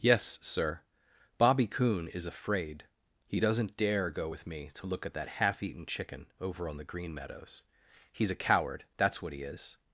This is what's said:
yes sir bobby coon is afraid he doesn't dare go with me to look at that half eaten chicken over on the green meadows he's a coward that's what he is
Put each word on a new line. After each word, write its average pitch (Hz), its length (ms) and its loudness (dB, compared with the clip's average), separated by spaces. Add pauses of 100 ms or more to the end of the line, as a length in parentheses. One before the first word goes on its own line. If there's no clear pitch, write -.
yes 120 380 4
sir 80 400 0 (560)
bobby 127 300 6
coon 104 400 2
is 85 180 -6
afraid 85 600 -2 (420)
he 101 120 0
doesn't 110 380 2
dare 104 320 2
go 80 200 -4
with 80 200 -8
me 76 280 -8
to - 120 -8
look 90 180 -4
at 82 80 -6
that 76 140 -4
half 101 340 -2
eaten 82 240 -6
chicken - 420 -8 (120)
over 87 300 -4
on 76 80 -6
the 76 80 -10
green 87 280 -8
meadows - 500 -10 (500)
he's 104 180 2
a 90 40 0
coward 73 500 2 (100)
that's - 260 2
what 82 120 -6
he 69 100 -6
is 71 320 -8 (180)